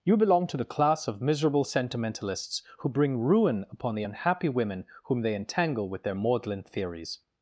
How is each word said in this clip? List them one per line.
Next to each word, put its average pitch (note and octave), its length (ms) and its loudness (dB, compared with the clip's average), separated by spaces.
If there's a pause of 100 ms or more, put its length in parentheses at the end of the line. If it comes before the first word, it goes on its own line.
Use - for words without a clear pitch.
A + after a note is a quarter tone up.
You G3+ 140 6
belong F#3 300 4
to - 100 -4
the A#2+ 80 -2
class D3+ 420 2
of G#2 140 -4
miserable C#3+ 420 2
sentimentalists A2+ 1000 -4 (160)
who D3 100 -4
bring C3+ 300 0
ruin C3+ 500 2
upon - 240 -4
the G#2+ 100 -2
unhappy E3 460 -2
women G#2+ 380 -2 (180)
whom B2 180 0
they A2 140 0
entangle A2 540 -2
with F#2+ 160 -8
their G2+ 100 -2
maudlin G#2+ 480 -2
theories. F2 560 -6 (240)